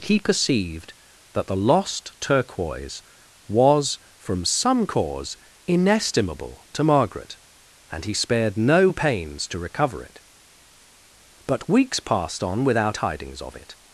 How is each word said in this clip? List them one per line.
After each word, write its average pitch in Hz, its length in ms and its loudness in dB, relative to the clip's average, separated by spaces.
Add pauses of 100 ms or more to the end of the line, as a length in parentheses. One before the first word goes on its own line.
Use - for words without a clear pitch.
He 208 180 2
perceived 95 760 -2 (380)
that 101 120 -2
the 98 100 -4
lost 135 640 0
turquoise 78 840 -4 (440)
was, 135 520 2 (180)
from 90 280 -4
some 247 420 0
cause, 71 500 -4 (300)
inestimable 113 1040 0
to 147 100 -2
Margaret, 143 540 2 (540)
and - 140 -8
he 104 80 -4
spared 110 440 0
no 165 360 4
pains 85 560 -2
to 87 100 -6
recover 87 420 -2
it: - 200 -18 (1300)
but 131 200 -2
weeks 254 320 2
passed 95 460 -2
on 98 180 -2
without 110 340 2
tidings 71 520 -6
of 65 120 -12
it. - 220 -20 (180)